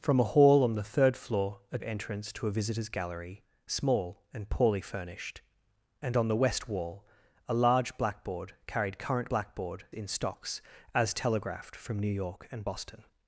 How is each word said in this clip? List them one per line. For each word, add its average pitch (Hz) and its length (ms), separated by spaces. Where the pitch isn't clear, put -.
From 131 180
a 113 120
hall 143 320
on 113 100
the 104 160
third 131 260
floor 101 440
a - 100
entrance 104 520
to - 120
a 107 60
visitor's 107 380
gallery, 87 540
small 104 560
and 104 160
poorly 107 340
furnished; - 600
and 123 160
on 117 120
the 110 80
west 123 340
wall 90 380
a 117 60
large 123 420
blackboard 98 560
carried 101 320
current 123 320
blackboard 95 640
in 107 140
stocks - 540
as 117 180
telegraphed 104 600
from - 240
New 104 140
York 92 360
and 110 160
Boston. - 420